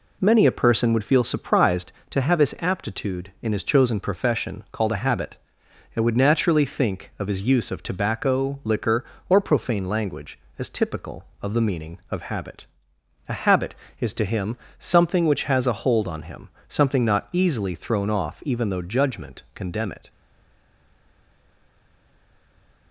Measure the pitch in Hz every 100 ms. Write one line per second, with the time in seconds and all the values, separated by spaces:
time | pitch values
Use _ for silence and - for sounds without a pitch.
0 | _ _ 185 226 151 - 120 113 117 113
1 | - 127 120 - - 202 123 90 - -
2 | _ 143 131 170 143 - 170 190 - -
3 | 101 90 90 _ 117 104 - 139 123 107
4 | - 90 123 113 - 87 - - 110 98
5 | 127 104 80 - _ _ _ - - -
6 | 117 117 139 151 - 156 143 - 120 95
7 | - - 98 98 104 131 - 92 - 92
8 | 104 113 135 131 135 139 110 107 - 117
9 | - - - 196 - 139 - 107 92 107
10 | 104 73 73 - _ - 123 - 220 -
11 | - 65 - _ 104 113 113 85 78 85
12 | _ 92 - 101 - - - _ _ _
13 | _ _ - 117 - 180 87 - - _
14 | 117 - 101 113 98 120 - - - 175
15 | 170 180 165 143 - 131 123 107 135 113
16 | 98 78 78 - - _ _ - 139 131
17 | 117 104 - 180 185 127 95 87 - 107
18 | 101 104 80 - 147 120 110 92 90 117
19 | 139 110 69 - - - 92 101 110 -
20 | - _ _ _ _ _ _ _ _ _
21 | _ _ _ _ _ _ _ _ _ _
22 | _ _ _ _ _ _ _ _ _